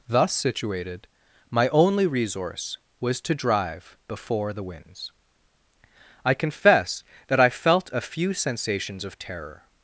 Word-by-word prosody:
Thus - - +3
situated, 90 -4 -3 0.4
my 120 +1 +3
only 190 +5 +5
resource 115 - -4 0.2
was 125 0 -2
to 165 - -1
drive 105 - -2
before 105 -2 -4
the 105 -1 -9
winds. 90 -4 -12 1.1
I 130 +1 +4
confess 160 +8 +4 0.2
that 130 0 +2
I 125 -1 +9
felt 170 +8 +2
a - - -2
few 180 +4 -3
sensations 105 - -3
of 95 - -11
terror. - - -12
120 Hz, 130 wpm, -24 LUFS, 100-155 Hz, 1.1 s, I